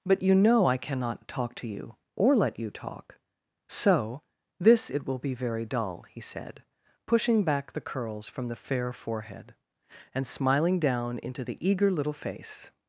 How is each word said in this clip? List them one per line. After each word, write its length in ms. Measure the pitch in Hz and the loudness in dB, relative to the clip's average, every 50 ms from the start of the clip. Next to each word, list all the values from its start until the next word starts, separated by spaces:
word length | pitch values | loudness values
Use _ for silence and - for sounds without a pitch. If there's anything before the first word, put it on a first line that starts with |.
| _ | _
"But 160 | 185 196 - | 2 0 2
you 120 | - 185 190 | 6 6 6
know 340 | 190 196 220 240 233 190 | 6 6 6 6 6 6
I 120 | 131 127 127 | 4 2 2
cannot 500 | - - 143 127 127 120 117 - - - | -2 -4 -4 -2 -2 -2 -4 -6 -10 -8
talk 260 | - 139 123 117 - | -4 -4 -4 -2 -4
to 120 | - - 113 | -8 -6 -6
you, 280 | 101 - - 117 110 _ _ _ _ | -6 -6 -8 -12 -14 _ _ _ _
or 200 | - 190 254 285 | 2 4 4 4
let 220 | 233 151 113 - - | 4 2 0 0 -4
you 120 | 117 104 | -6 -6
talk; 480 | - - - - - - - - - _ _ _ _ _ _ _ _ _ _ - | -6 -8 -10 -8 -10 -10 -14 -18 -20 _ _ _ _ _ _ _ _ _ _ -4
so 540 | - - - 202 180 139 110 110 120 143 _ _ _ _ _ _ _ _ | -4 2 4 4 4 4 2 -4 -8 -12 _ _ _ _ _ _ _ _
this 320 | 175 220 240 226 - - | 6 6 6 6 4 -2
it 160 | 127 147 139 | -4 -4 -2
will 120 | - 131 127 | -2 -4 -4
be 160 | - 139 127 | -2 -4 -4
very 320 | 117 127 120 113 113 113 | -2 -2 -2 -2 -4 -4
dull," 360 | 110 135 123 110 95 87 - - - | -2 -2 -2 -2 -2 -4 -8 -12 -16
he 120 | _ 117 | _ -12
said, 420 | - - - 90 - - - - _ _ _ _ _ _ _ _ _ | -12 -10 -10 -10 -10 -10 -12 -14 _ _ _ _ _ _ _ _ _
pushing 380 | - 233 226 - - 226 220 185 | 0 0 2 4 4 2 4 4
back 280 | 156 147 139 139 - | 2 0 0 -2 -6
the 80 | - 151 | -10 -10
curls 480 | - - - 135 120 113 107 107 107 - | -8 -6 -6 -6 -4 -4 -6 -8 -10 -10
from 200 | - - 123 117 | -8 -6 -6 -6
the 80 | 120 | -6
fair 360 | - _ - 135 127 123 123 | -10 _ -4 -4 -2 -2 -6
forehead, 600 | 123 - - 113 113 110 107 113 101 - 107 117 - _ _ _ _ _ _ _ - - - _ _ | -8 -8 -6 -6 -6 -6 -6 -10 -14 -14 -16 -18 -20 _ _ _ _ _ _ _ -20 -20 -20 _ _
and 120 | 135 135 | -4 -4
smiling 540 | - - - 139 131 135 143 160 175 185 175 | -4 -4 0 2 2 2 4 2 2 0 2
down 380 | 156 135 127 120 120 120 120 - | 2 0 0 0 -2 -4 -6 -6
into 260 | - 135 123 - 123 | -8 -8 -8 -6 -8
the 140 | 123 - - | -8 -8 -4
eager 300 | - 190 202 180 202 196 | -2 -2 0 2 2 0
little 220 | 190 156 139 147 | 2 0 -2 -4
face. 600 | 147 - - 107 92 - - - - - - - _ _ _ | -6 -6 -8 -8 -8 -8 -12 -14 -14 -14 -16 -18 _ _ _